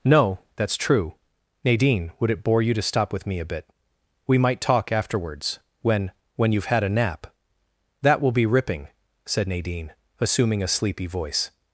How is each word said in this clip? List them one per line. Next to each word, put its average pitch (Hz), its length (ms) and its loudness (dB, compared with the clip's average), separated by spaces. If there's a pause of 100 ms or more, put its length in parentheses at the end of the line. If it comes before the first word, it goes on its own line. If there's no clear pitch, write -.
"No, 131 360 4 (160)
that's - 220 -2
true. 95 380 0 (480)
Nadine, 117 560 2
would 113 120 0
it 95 120 -4
bore 113 180 2
you 117 120 0
to 107 80 -2
stop - 320 -2
with 98 140 -6
me 92 120 -4
a 82 60 -6
bit? 80 220 -8 (580)
We 131 120 2
might 127 240 2
talk 123 300 0
afterwards, 87 680 -4 (220)
when 101 300 0 (240)
when 113 160 2
you've 104 160 0
had 113 180 0
a 98 60 -2
nap." 101 380 -2 (720)
"That 143 200 2
will 131 100 2
be 113 140 2
ripping," 104 420 0 (380)
said 98 240 -2
Nadine, 85 460 -6 (260)
assuming 113 420 0
a 92 60 -2
sleepy 95 400 -2
voice. 85 440 -6 (220)